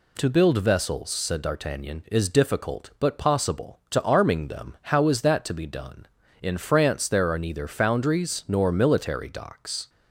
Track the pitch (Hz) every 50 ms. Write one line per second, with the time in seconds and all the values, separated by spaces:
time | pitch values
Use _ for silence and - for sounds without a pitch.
0 | _ _ _ - - 135 127 170 185 180 143 107 92 110 98 87 - - 76 67
1 | 73 - - - - - 85 78 71 76 76 - - 73 71 71 69 71 76 80
2 | - - - 113 104 92 - 135 135 - 110 - - - 69 - - - _ _
3 | 139 143 - - - 151 147 143 - - 85 - - - - _ _ _ - 131
4 | - 101 131 180 202 143 87 80 76 67 - - - 65 - _ _ - 151 143
5 | 151 156 139 117 - 151 156 - - - 90 80 80 71 - 67 71 - - -
6 | - _ _ _ _ _ _ _ - 90 90 90 - - 151 156 156 139 92 -
7 | - - 107 98 92 85 82 82 82 82 80 76 73 73 - - 110 110 117 123
8 | 123 151 156 175 180 170 - - - - 98 98 95 92 87 92 117 151 139 95
9 | - - 71 64 - 64 65 55 - - - _ _ - - - - _ _ _
10 | _ _